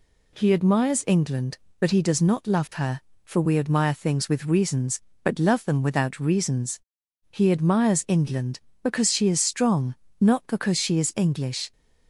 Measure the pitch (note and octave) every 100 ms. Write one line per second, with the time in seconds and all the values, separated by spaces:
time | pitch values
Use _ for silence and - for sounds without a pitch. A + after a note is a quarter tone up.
0 | _ _ _ - G3+ F#3+ F#3 G3+ C4 C#4
1 | - F3+ D3 C3+ B2+ - - _ F3 F#3+
2 | E3+ D#3 E3+ A#3 A3 F#3 D3+ - C3+ C3
3 | _ - - F3+ D#3+ D#3 D3 D3+ D3+ D3
4 | D#3 C#3+ - D3 D3 F3 F#3+ C3 B2+ -
5 | - - - D#3+ E3 A#3+ - C#3+ C#3 C#3+
6 | C3 - C#3+ F#3+ F3+ B2+ B2 - _ _
7 | _ _ _ - G3 E3+ D#3+ G3+ A#3 F3+
8 | - F3 C#3+ C3 B2 - - _ B3+ A#3+
9 | A3 - G3+ E3+ - - A#3+ F3 B2+ -
10 | - _ G3+ B3+ - G#3+ G#3 F3+ - E3
11 | D#3+ - F3 D3 C3 B2 - _ _ _